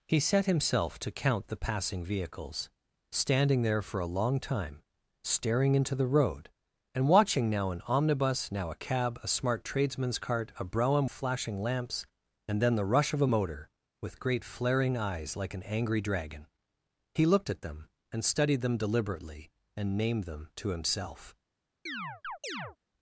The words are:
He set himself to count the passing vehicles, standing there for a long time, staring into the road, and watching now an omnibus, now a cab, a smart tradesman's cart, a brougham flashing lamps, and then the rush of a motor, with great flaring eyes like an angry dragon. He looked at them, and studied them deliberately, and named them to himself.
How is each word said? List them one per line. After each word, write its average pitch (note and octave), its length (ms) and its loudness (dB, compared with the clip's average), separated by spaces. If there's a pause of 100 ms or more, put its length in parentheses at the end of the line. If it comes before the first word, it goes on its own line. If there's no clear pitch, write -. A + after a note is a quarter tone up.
He D#3+ 120 4
set G3 260 2
himself B2+ 540 0
to A2 120 -6
count A#2 360 0
the - 80 -4
passing G2 480 -2
vehicles, E2+ 680 -6 (420)
standing C#3 500 2
there G#2+ 200 2
for G2+ 180 -4
a F2 160 -2
long A#2+ 240 2
time, D#2 440 -4 (400)
staring C3+ 520 2
into C3+ 200 2
the C3 120 2
road, A#2 420 2 (440)
and C3 160 2
watching E3 400 4
now G2+ 220 0
an F2 100 -6
omnibus, C3+ 720 0
now F#2+ 200 -2
a D2+ 40 -6
cab, B2 480 -2
a - 40 -6
smart A#2+ 360 0
tradesman's C3+ 560 -2
cart, A2+ 400 -2
a G2+ 40 -2
brougham B2+ 460 2
flashing B2 480 -4
lamps, B2 480 -4 (420)
and G#2 120 2
then A#2+ 140 6
the G#2+ 100 2
rush B2 280 4
of C#3+ 100 0
a C#3+ 40 4
motor, F#2+ 460 0 (300)
with - 200 -10
great B2+ 240 0
flaring B2+ 520 0
eyes F#2 400 -4
like F#2+ 180 -4
an F#2 100 -6
angry A2 360 0
dragon. D#2+ 460 -4 (680)
He D#3+ 120 4
looked F#3+ 240 4
at G2 120 -4
them, D2+ 280 -10 (220)
and A2+ 120 -4
studied D3 380 2
them A#2+ 160 0
deliberately, G2+ 720 -2 (260)
and G2+ 220 0
named A2+ 260 0
them D#2 320 -8
to - 140 -4
himself. E2+ 680 -4 (1700)